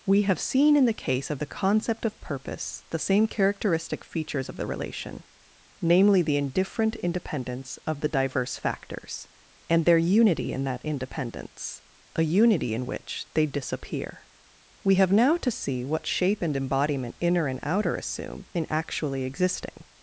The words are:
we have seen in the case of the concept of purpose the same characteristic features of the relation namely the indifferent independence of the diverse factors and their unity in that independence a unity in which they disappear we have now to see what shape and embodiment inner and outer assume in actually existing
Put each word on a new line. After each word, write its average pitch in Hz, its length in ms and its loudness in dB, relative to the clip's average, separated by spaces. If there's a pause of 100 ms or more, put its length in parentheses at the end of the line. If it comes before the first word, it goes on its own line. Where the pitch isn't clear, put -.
we 196 180 4
have 202 160 2
seen 294 360 4
in 277 100 6
the 226 80 2
case 135 360 -2
of 139 120 -4
the 147 60 -2
concept 214 600 0
of - 160 -4
purpose - 680 -8
the 160 100 -2
same 208 280 4
characteristic 196 760 0
features 151 420 -4
of - 80 -10
the 180 100 -4
relation - 580 -6 (580)
namely 185 400 6
the 147 160 0
indifferent 185 600 -2
independence 135 880 -6
of 151 140 -2
the 151 80 -2
diverse 135 480 -2
factors - 720 -8 (420)
and 165 160 2
their 170 120 6
unity 170 560 4
in 135 100 -2
that 131 220 -4
independence 127 960 -6 (340)
a 160 60 2
unity 165 520 4
in 123 120 -2
which - 480 -8
they 156 120 2
disappear - 760 -6 (640)
we 196 100 6
have 180 160 4
now 240 240 4
to 294 160 0
see 127 320 -4
what 143 240 -4
shape 196 340 0
and 160 140 0
embodiment 135 640 -2
inner 170 280 2
and 131 140 -4
outer 170 340 0
assume - 580 -8
in 165 160 -2
actually 139 560 -2
existing - 580 -4 (200)